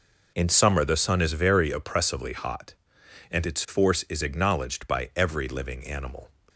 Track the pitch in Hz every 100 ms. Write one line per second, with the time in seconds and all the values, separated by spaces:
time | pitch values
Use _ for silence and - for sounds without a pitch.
0 | _ _ _ - 85 - 110 90 71 78
1 | - 92 80 78 90 98 78 65 - 90
2 | - 67 64 58 64 62 - _ _ _
3 | - - - 85 85 76 - - 95 92
4 | - 76 76 71 95 82 64 - - 65
5 | 64 - 90 78 65 65 67 62 67 71
6 | 64 64 - _ _